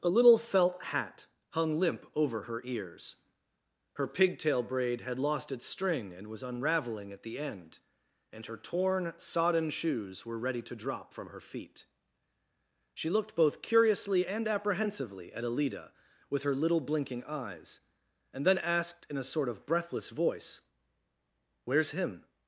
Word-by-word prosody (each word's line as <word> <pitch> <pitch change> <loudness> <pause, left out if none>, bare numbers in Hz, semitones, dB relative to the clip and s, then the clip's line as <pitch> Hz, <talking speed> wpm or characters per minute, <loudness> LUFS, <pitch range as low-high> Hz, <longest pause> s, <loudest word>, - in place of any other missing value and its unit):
A 175 - +4
little 235 +5 +9
felt 185 -5 +2
hat - - -3 0.2
hung 160 -1 +1
limp 175 0 0
over 135 -9 +1
her 115 0 -5
ears; 110 -9 -6 0.8
her 140 -1 -1
pigtail 155 -3 +3
braid 125 -1 -1
had 125 0 -5
lost 145 0 0
its 125 -3 -3
string 155 - +1
and 100 +4 -12
was 110 -1 -8
unraveling 125 -5 -1
at 100 - -14
the 115 - -7
end, 105 - -7 0.5
and 110 0 -12
her 115 - -7
torn, 180 - -1
sodden 165 -1 +3
shoes 110 - -1
were 115 0 -5
ready 125 0 -2
to - - -9
drop - - -6
from - - -10
her - - -12
feet. - - -11 1.1
She 160 - -2
looked 215 +3 0
both 160 -3 +4
curiously 210 -5 +5
and 215 +4 -2
apprehensively 200 - -1
at 115 - -6
Alida 120 +4 -2 0.4
with 140 -1 -1
her 140 -1 +1
little 165 +4 +2
blinking 140 -4 -3
eyes, 120 - -7 0.5
and 135 +5 -4
then 190 0 +7
asked 170 +1 0
in 145 - -4
a 135 0 -1
sort 150 -5 0
of 110 -5 -7
breathless 170 +3 -1
voice, - - -1 1.0
"Where's - - +4
him?" - - -4
145 Hz, 155 wpm, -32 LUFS, 120-175 Hz, 1.1 s, little